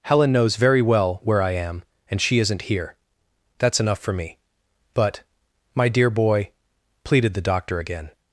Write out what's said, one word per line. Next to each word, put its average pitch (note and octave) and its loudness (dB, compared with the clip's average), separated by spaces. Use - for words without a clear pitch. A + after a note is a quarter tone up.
"Helen D3 4
knows A#2+ 2
very C3 2
well G#2 2
where G#2+ 2
I F#2 -2
am, F2 -6
and G2+ -4
she B2 0
isn't G#2 -2
here. F2+ -6
That's - 0
enough G#2+ -2
for - -6
me." F2 -8
"But, G#2+ -2
my B2 2
dear B2 2
boy" G#2+ 0
pleaded A2+ 2
the F#2 -4
doctor F#2 -4
again. E2+ -10